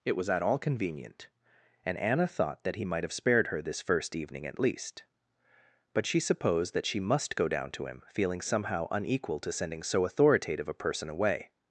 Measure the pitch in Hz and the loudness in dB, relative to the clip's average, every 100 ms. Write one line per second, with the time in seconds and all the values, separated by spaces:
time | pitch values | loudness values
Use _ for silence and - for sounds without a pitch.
0 | - 90 92 90 90 139 156 123 92 76 | 0 -2 0 2 2 2 0 0 -2 -4
1 | 57 - - _ _ _ _ _ - 90 | -12 -16 -20 _ _ _ _ _ -6 -2
2 | 104 139 175 - 76 - 92 87 95 85 | 0 2 0 0 -2 0 -4 -4 -2 -2
3 | 82 - 127 120 - 82 78 - - 87 | -2 0 4 4 4 -2 -4 -6 2 0
4 | - 82 73 69 71 - 123 - - - | 2 -6 -6 -8 -10 0 0 0 -12 -16
5 | - _ _ _ _ _ _ _ _ - | -20 _ _ _ _ _ _ _ _ -2
6 | - 165 - - 101 85 87 90 - 104 | 2 0 2 2 4 2 2 -2 -2 -2
7 | 95 143 - - 82 76 67 - 67 64 | 2 0 0 0 0 0 -4 -8 -8 -10
8 | - - 92 90 - 110 101 90 82 101 | -8 -2 0 -2 -2 -2 0 -4 -2 -2
9 | 90 131 - 76 87 - 85 80 - 98 | 0 -2 -2 -4 -4 -4 -6 -6 0 2
10 | 90 - 147 131 - 76 78 - 82 - | 2 6 6 6 2 -4 -4 -4 -4 -4
11 | 78 78 104 82 - _ _ | -8 0 0 0 -6 _ _